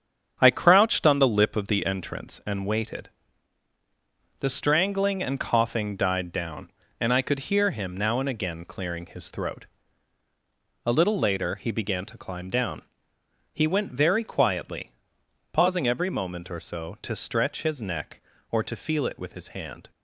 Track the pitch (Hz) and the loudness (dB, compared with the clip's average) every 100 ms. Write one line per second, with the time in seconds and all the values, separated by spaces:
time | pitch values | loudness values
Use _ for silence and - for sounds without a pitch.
0 | _ _ _ _ 131 - - 190 220 - | _ _ _ _ 6 8 8 8 6 4
1 | 156 143 131 104 104 107 98 101 - 95 | 4 6 4 6 4 2 0 0 0 -2
2 | - 85 - - - 101 98 107 110 - | -4 -10 -8 -8 -4 -4 0 -2 -2 -8
3 | - _ _ _ _ _ _ _ _ _ | -12 _ _ _ _ _ _ _ _ _
4 | _ _ _ _ 135 - 147 151 196 196 | _ _ _ _ -2 0 2 2 2 0
5 | 196 190 127 135 - 117 113 113 104 98 | 0 0 -2 -4 0 2 2 0 -2 0
6 | 95 92 87 87 82 76 - _ _ _ | 0 0 -2 -6 -6 -8 -12 _ _ _
7 | 117 127 - 139 - 202 202 113 92 92 | 0 0 0 -4 0 0 0 -2 -6 -2
8 | 107 120 135 113 92 82 85 - 90 85 | 0 0 -2 -4 -4 -6 -10 -6 -4 -4
9 | 87 90 - - 87 - - _ _ _ | -8 -10 -8 -4 -4 -6 -16 _ _ _
10 | _ _ _ _ _ _ _ _ 120 127 | _ _ _ _ _ _ _ _ 0 2
11 | 185 208 110 98 90 95 117 110 104 92 | 2 2 0 0 -2 -2 -4 -2 -2 -4
12 | 95 - - 90 92 120 113 80 _ _ | -4 -12 -8 -8 -2 -2 -2 -6 _ _
13 | _ _ _ _ _ - 156 190 190 123 | _ _ _ _ _ -2 0 0 -2 0
14 | 151 208 220 - 113 92 - 80 - _ | 2 2 -2 2 2 2 -4 -10 -10 _
15 | _ _ _ _ _ - 180 175 123 123 | _ _ _ _ _ 2 2 2 0 0
16 | 185 131 92 87 87 87 - 85 82 92 | -2 -2 -2 -4 -6 -8 -6 -6 -6 -8
17 | - 110 - 117 131 - 160 147 98 82 | -6 -6 -2 0 0 -2 -4 -4 -4 -4
18 | - - _ _ _ 113 107 113 - 156 | -6 -14 _ _ _ -2 -2 -6 -2 -2
19 | 120 - 90 - - 98 78 57 - _ | -2 -4 -10 -10 -10 -10 -10 -12 -18 _